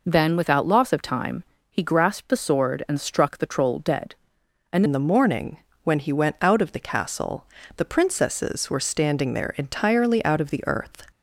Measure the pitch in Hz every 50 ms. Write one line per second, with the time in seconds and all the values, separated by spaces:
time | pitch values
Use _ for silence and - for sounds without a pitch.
0 | _ 175 165 165 156 160 170 175 165 - 143 143 - - 196 240 262 - 165 139
1 | - - 131 120 - - - 170 - _ _ _ _ _ _ - 165 - 160 165
2 | 165 190 208 - _ - - - - - 147 135 131 127 135 139 - - 147 143
3 | - - - - 147 143 - - - - - - 139 127 120 143 - - 151 -
4 | - - - _ _ _ _ _ _ _ _ _ _ _ - - 151 147 139 135
5 | 139 151 185 247 277 220 139 - - - - - _ _ _ _ _ 170 156 147
6 | 139 143 139 147 151 151 - _ 170 180 214 220 190 - - 127 - - - 110
7 | - - - - - - - - _ _ - - - - - - 147 - - 320
8 | 349 381 - - 139 - - - - - - - - - - 135 - - - -
9 | 151 151 147 139 143 127 113 - - - - - 143 135 - - - 208 226 240
10 | 240 240 233 226 - 151 156 156 151 143 - 135 - - 143 - - - - -
11 | - - _ _